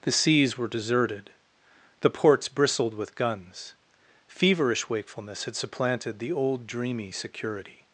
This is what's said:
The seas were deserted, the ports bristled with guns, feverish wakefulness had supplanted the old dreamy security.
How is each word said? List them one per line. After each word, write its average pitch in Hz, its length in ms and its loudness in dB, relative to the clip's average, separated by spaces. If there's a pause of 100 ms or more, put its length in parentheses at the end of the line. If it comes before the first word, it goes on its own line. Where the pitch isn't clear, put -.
The - 80 0
seas 143 460 4
were 120 100 -2
deserted, 110 640 -2 (680)
the - 80 6
ports 143 380 6
bristled 131 480 0
with 104 200 -8
guns, 98 600 -6 (500)
feverish 165 640 2
wakefulness 104 560 -8
had 117 100 -10
supplanted 123 640 -4
the 117 140 -6
old 135 340 -2
dreamy 120 460 -6
security. - 760 -10 (100)